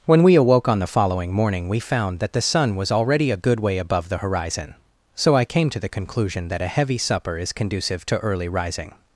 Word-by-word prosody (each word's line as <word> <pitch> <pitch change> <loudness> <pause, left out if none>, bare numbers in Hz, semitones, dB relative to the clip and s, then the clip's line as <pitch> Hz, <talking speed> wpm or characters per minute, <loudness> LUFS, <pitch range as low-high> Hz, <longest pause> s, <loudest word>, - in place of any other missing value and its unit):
When 160 +1 +7
we 185 0 +9
awoke 125 -6 +6
on 110 -4 +3
the 90 - -2
following 90 -3 0
morning 95 -3 -1
we 110 +3 -1
found 110 - -3
that - - -4
the 120 - 0
sun 135 - +2
was 95 0 -3
already 140 +7 +2
a 125 - -1
good 120 +5 +1
way 100 -3 -1
above 90 -1 -3
the - - -3
horizon, 95 -4 -4 0.4
so 160 -3 +4
I 125 -2 +4
came 165 +2 +1
to 120 -3 -6
the - - -6
conclusion 95 -3 -5
that 85 0 -5
a 90 - -2
heavy 135 +4 -1
supper 85 -6 -2
is 90 +1 -5
conducive 100 -5 -4
to - - 0
early 95 -5 -4
rising. 85 -2 -5
100 Hz, 230 wpm, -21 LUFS, 90-125 Hz, 0.4 s, we